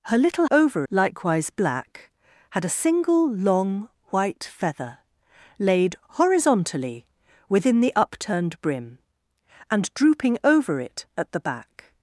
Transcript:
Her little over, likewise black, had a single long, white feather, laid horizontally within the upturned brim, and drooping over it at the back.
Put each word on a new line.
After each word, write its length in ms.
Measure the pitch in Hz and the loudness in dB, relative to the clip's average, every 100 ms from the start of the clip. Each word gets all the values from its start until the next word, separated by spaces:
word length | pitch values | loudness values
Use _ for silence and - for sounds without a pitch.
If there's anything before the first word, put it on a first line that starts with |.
Her 120 | - 233 | 0 2
little 300 | 320 - 330 | 2 2 2
over, 360 | 294 311 180 139 | 4 2 0 -2
likewise 600 | 190 196 170 180 160 151 | 0 0 -2 -2 -2 -2
black, 600 | - 180 127 - - - _ _ _ _ | -2 -2 -2 -8 -20 -20 _ _ _ _
had 120 | 190 | -6
a 120 | 175 | -4
single 540 | - 320 339 339 330 320 | -2 0 0 2 2 2
long, 600 | 202 196 185 190 196 214 _ _ | 0 0 0 0 -6 -8 _ _
white 420 | 190 196 - - | -2 -2 -6 -16
feather, 500 | - 175 143 123 135 _ _ _ _ - _ | -6 -6 -4 -12 -14 _ _ _ _ -20 _
laid 380 | 190 185 180 - _ | 0 2 0 -4 _
horizontally 960 | - 359 370 302 226 165 143 127 117 _ _ _ _ _ | -2 2 2 2 2 0 -6 -8 -10 _ _ _ _ _
within 320 | 196 262 233 | 2 4 2
the 120 | 247 | 2
upturned 640 | - - - - 175 175 - | 2 -2 -4 -4 -2 -2 -4
brim, 380 | 160 135 117 123 _ _ _ _ _ - - | -4 -4 -10 -20 _ _ _ _ _ -20 -4
and 240 | 214 185 | -2 -2
drooping 460 | - 302 302 254 233 | 2 2 4 0 2
over 360 | 277 311 254 143 | 4 2 2 -4
it 280 | 123 - - - | -6 -12 -12 -8
at 160 | 156 | -6
the 80 | 170 | -6
back. 500 | 151 120 - - _ _ | -6 -8 -14 -20 _ _